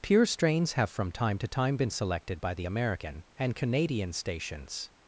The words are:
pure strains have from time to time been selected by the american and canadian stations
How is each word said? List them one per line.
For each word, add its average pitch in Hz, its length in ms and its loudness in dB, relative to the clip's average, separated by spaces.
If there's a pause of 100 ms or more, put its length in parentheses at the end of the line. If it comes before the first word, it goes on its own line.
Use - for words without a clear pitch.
pure 202 240 6
strains 160 480 2
have 113 160 2
from 92 220 -2
time 107 260 0
to 113 100 -4
time 135 300 0
been 123 140 0
selected 87 500 -2
by 90 140 -2
the 87 120 -4
american 90 600 -2 (120)
and 127 180 -2
canadian 123 580 0
stations - 800 -8 (160)